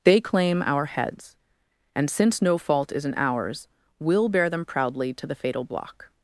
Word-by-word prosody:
They 190 +3 +9
claim 180 -4 +2
our 145 +1 +1
heads; 145 - -6 0.6
and 140 +1 0
since 220 +4 +3
no 175 -2 +4
fault 145 -4 0
isn't 140 -1 -3
ours, 125 -4 -2 0.3
We'll 200 +8 +3
bear 175 -3 +3
them 170 0 -3
proudly 130 -3 -2
to - - -10
the - - -6
fatal 125 0 -4
block. - - -10
150 Hz, 175 wpm, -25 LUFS, 135-180 Hz, 0.6 s, They